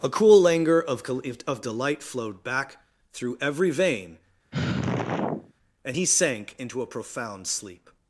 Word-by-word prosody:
A - - +1
cool 215 -2 +9
languor 165 -1 +5
of 125 - -5 0.4
of 135 -6 -4
delight 130 +6 -3
flowed 110 -8 -9
back - - -3 0.4
through 125 0 -6
every 145 +7 +1
vein, 110 - -1 1.7
and - - -6
he 180 +3 -1
sank 110 - +3
into 125 0 -7
a - - -6
profound 100 -6 -9
sleep. 95 -4 -5
130 Hz, 135 wpm, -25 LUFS, 110-165 Hz, 1.7 s, cool